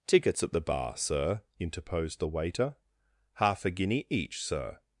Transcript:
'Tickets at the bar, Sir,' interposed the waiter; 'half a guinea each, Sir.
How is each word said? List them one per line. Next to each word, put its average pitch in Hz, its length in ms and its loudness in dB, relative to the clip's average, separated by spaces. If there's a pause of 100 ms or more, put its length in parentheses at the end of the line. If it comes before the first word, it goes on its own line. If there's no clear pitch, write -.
'Tickets - 360 6
at - 80 -2
the 85 80 2
bar, 67 380 -2
Sir,' 82 440 0 (180)
interposed 82 600 -4
the 82 80 0
waiter; 87 480 -2 (600)
'half 101 280 2
a 95 80 0
guinea 95 380 0
each, - 340 -2
Sir. 64 380 -6 (200)